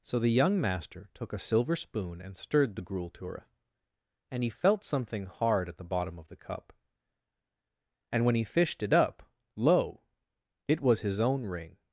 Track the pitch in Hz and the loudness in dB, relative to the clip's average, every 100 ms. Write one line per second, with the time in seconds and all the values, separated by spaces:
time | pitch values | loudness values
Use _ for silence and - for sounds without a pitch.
0 | - 123 117 117 160 202 113 92 - 85 | -2 0 4 4 4 2 0 -2 -6 -16
1 | - - 117 104 - 113 127 165 - 110 | -18 -12 -8 -6 0 2 2 -2 -4 -6
2 | 90 85 92 92 - 151 135 98 90 95 | -6 -8 -12 -14 0 2 2 -2 -6 -6
3 | 87 - 90 - _ _ _ _ _ _ | -6 -10 -10 -10 _ _ _ _ _ _
4 | _ _ _ 127 120 - 185 208 - 139 | _ _ _ -4 -4 2 2 2 -2 -4
5 | 120 107 95 - 117 104 90 - 87 90 | -2 -6 -6 -2 0 2 0 -8 -4 -2
6 | 87 85 80 - - - - - _ _ | -2 -8 -16 -18 -10 -10 -12 -20 _ _
7 | _ _ _ _ _ _ _ _ _ _ | _ _ _ _ _ _ _ _ _ _
8 | _ 117 120 117 113 170 175 - 104 165 | _ 0 2 2 0 0 0 -2 2 4
9 | 127 - - _ _ - 123 175 82 - | 2 -2 -20 _ _ 0 4 4 2 -8
10 | _ _ _ _ _ _ - 156 127 110 | _ _ _ _ _ _ -2 0 4 2
11 | 104 98 120 135 110 87 82 85 _ | 0 0 0 0 -4 -8 -10 -18 _